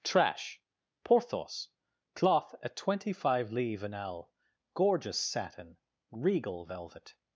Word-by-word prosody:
"Trash, - - +2 0.4
Porthos! 240 0 +2 0.5
Cloth - - +4
at - - -6
twenty 200 0 -1
five 125 - +1
livres 115 -4 -2
an 105 0 -6
ell! 95 -4 -8 0.4
gorgeous 175 - +2
satin! 85 -2 -4 0.3
regal 115 - -1
velvet!" 85 -2 -12
115 Hz, 105 wpm, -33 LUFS, -, 0.5 s, Cloth